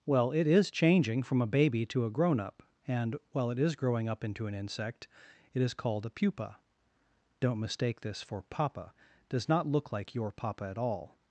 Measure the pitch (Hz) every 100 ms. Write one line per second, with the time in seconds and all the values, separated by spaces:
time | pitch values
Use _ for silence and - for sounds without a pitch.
0 | - 135 123 156 156 180 190 - 165 185
1 | 113 117 123 127 113 135 151 113 113 127
2 | 113 110 170 131 95 - _ _ - 120
3 | 113 127 _ 143 120 120 160 147 127 117
4 | 113 110 110 101 107 101 98 - 110 -
5 | - - - - _ 127 123 - 120 107
6 | 113 - 202 - 104 - _ _ _ _
7 | _ _ _ _ 123 113 107 - 123 -
8 | 110 101 - 101 - - 147 - 82 _
9 | _ _ _ 127 - 160 151 143 - 107
10 | 101 120 107 - 113 101 98 101 123 95
11 | 73 _ _